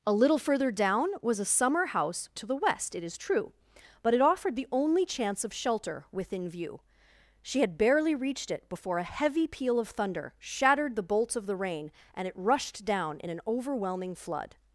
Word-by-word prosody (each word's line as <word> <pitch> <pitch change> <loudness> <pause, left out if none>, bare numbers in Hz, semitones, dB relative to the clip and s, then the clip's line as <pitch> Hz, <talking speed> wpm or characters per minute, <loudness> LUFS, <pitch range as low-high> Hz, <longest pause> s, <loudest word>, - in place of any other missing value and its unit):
A 210 - +3
little 270 +9 +6
further 275 -2 +2
down 210 - +2
was 235 -2 0
a 205 - -2
summer 285 - +5
house - - -1
to 220 - -10
the 260 - 0
west, - - 0
it 175 - -6
is 170 0 -7
true, 425 +2 -1 0.5
but 230 - +3
it 240 - +5
offered 340 +2 +4
the 265 -1 -3
only 315 +8 +3
chance 215 - -2
of 220 -3 -7
shelter 230 -4 -3
within 185 -1 -6
view. 170 0 -9 0.6
She 265 - -1
had 185 - +1
barely 300 +7 +5
reached 270 0 -4
it - - -6
before 180 0 -4
a 175 0 -5
heavy 300 +3 +2
peal 255 -5 -1
of 230 -3 -1
thunder 195 -5 -4
shattered 280 -1 +3
the 215 - -2
bolts 220 +5 +1
of 230 -4 -4
the 200 -1 -2
rain, 165 -6 -5 0.2
and 185 - -6
it 185 - -6
rushed 225 +1 0
down 185 -8 -1
in 175 - -8
an 170 0 -7
overwhelming 210 -7 -3
flood. - - -7
230 Hz, 200 wpm, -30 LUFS, 190-275 Hz, 0.6 s, little